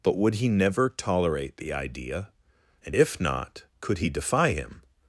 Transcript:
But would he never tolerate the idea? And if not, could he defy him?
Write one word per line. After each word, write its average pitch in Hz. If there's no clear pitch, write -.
But 87
would 110
he 120
never 98
tolerate 82
the 76
idea? 67
And -
if -
not, 65
could 98
he 85
defy 127
him? 60